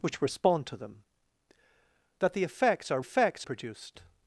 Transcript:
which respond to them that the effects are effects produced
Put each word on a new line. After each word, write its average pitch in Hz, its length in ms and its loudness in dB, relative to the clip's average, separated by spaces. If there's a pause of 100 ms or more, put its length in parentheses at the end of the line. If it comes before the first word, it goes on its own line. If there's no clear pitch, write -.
which - 200 -4
respond 156 440 2
to - 120 -12
them 104 200 -14 (1200)
that 185 160 2
the 190 100 0
effects 202 460 2
are 131 100 2
effects 208 460 0
produced - 600 -10 (240)